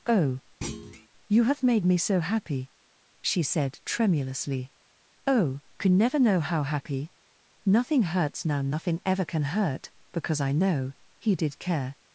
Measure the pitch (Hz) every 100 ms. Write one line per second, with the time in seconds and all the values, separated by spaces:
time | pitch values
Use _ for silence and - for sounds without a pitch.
0 | - 226 143 127 _ _ - - - -
1 | _ _ _ 214 233 285 254 226 180 180
2 | - 190 165 220 - 135 131 _ _ _
3 | _ _ - 180 151 160 135 - - -
4 | 220 156 131 131 - 135 131 _ _ _
5 | _ _ - 254 151 139 _ - 190 185
6 | 240 294 240 185 147 165 143 147 - 135
7 | 147 _ _ _ _ _ 196 214 247 294
8 | 175 180 151 - 156 143 135 156 - 165
9 | - 185 175 160 143 185 185 131 - -
10 | - 151 - 151 139 143 190 147 131 -
11 | - _ 220 185 156 - 180 156 131 143
12 | _